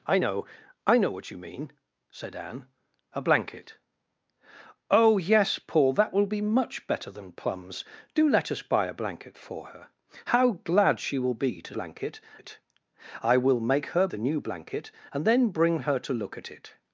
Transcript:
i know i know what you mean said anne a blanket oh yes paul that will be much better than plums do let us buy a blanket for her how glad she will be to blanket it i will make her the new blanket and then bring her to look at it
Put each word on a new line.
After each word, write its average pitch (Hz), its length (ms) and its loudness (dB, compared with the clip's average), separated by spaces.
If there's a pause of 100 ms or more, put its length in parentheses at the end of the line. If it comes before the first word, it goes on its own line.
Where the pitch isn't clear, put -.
i 185 120 2
know 101 280 0 (420)
i 226 100 6
know 185 140 2
what 95 180 -10
you 113 80 -12
mean 90 360 -10 (360)
said - 280 -12
anne 95 300 -10 (460)
a 143 80 -4
blanket 131 540 0 (1160)
oh 220 260 6
yes 196 420 2
paul 135 360 2
that 156 180 2
will 202 120 2
be 208 160 -4
much 214 460 -2
better - 240 -4
than 95 220 -14
plums 92 500 -8 (320)
do 311 140 4
let 208 200 2
us - 140 -6
buy 104 240 2
a 90 60 -6
blanket 95 440 -8
for - 340 -10
her 85 180 -20 (380)
how 247 260 4 (100)
glad 170 380 2
she - 180 -4
will 123 160 0
be 113 280 -2
to 101 120 -12
blanket 101 500 -8 (140)
it - 240 -20 (640)
i 120 140 4
will 127 220 4
make 131 280 0
her 185 220 2
the 113 80 -6
new 131 240 -2
blanket 113 500 -8 (220)
and 151 100 -2
then 233 240 4
bring 165 360 2
her 139 160 0
to - 120 -6
look 110 240 -4
at - 160 -12
it - 220 -20 (200)